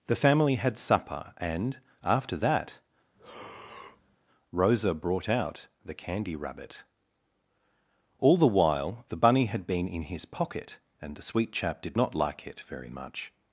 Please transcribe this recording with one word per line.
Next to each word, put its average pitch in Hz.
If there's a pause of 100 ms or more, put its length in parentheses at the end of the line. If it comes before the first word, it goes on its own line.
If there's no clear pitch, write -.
The 120
family 143
had 110
supper, -
and, 90 (240)
after 110
that, 117 (1700)
Rosa 98
brought 87
out 104 (160)
the 95
Candy 92
Rabbit. 71 (1300)
All 156
the 165
while 87
the -
Bunny 123
had 101
been 90
in 85
his 80
pocket, - (240)
and 73
the 76
sweet 113
chap -
did 85
not 120
like 73
it -
very 64
much. 65 (200)